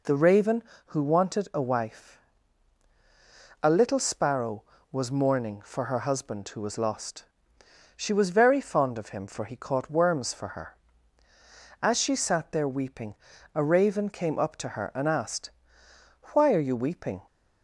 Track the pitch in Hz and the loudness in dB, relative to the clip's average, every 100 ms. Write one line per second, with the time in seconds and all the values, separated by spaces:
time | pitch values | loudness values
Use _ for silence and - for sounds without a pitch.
0 | - 143 170 202 214 233 - - _ 156 | 0 4 6 6 4 -2 -4 -20 _ -4
1 | 143 165 185 214 190 156 123 123 110 - | 2 2 2 -2 -4 -4 -2 -2 -2 -10
2 | - - _ _ _ _ _ _ _ _ | -20 -20 _ _ _ _ _ _ _ _
3 | _ _ _ - - - 156 170 240 269 | _ _ _ -20 -20 0 2 4 4 2
4 | - - 151 139 117 107 _ _ _ 135 | -2 0 0 0 -2 -8 _ _ _ -6
5 | 123 139 139 135 113 104 - - 123 123 | -2 0 2 2 -2 -10 -10 -6 -4 -4
6 | 131 135 - 101 98 113 104 - 110 107 | -2 -4 -4 -10 -10 -8 -8 -2 -4 -4
7 | - - _ _ _ _ _ - _ - | -12 -14 _ _ _ _ _ -20 _ -10
8 | - 202 190 185 247 277 - 160 131 113 | -2 0 2 6 6 4 0 0 0 -2
9 | - 104 98 - 104 123 - 131 - 151 | -10 -10 -10 -8 -8 -10 -4 -4 -2 0
10 | 175 156 117 - 101 - 80 _ _ _ | 2 0 -4 -8 -10 -12 -14 _ _ _
11 | _ _ _ _ - - - - 202 240 | _ _ _ _ -20 -20 -20 -2 0 0
12 | - 269 - 170 - 160 143 135 131 - | 0 -2 0 -2 0 -2 -2 -2 -6 -8
13 | 107 - - - - 156 147 175 208 202 | -12 -12 -20 -20 -8 -2 4 4 4 2
14 | 202 - 165 135 151 - 127 - 101 - | -4 -4 -2 0 -2 -4 -10 -6 -6 -2
15 | 151 156 107 - - _ _ - - - | -2 -2 -4 -10 -12 _ _ -20 -20 -20
16 | _ _ - 294 294 190 135 123 135 180 | _ _ -2 2 4 4 2 -2 -2 -4
17 | 135 92 - _ _ _ | -8 -8 -14 _ _ _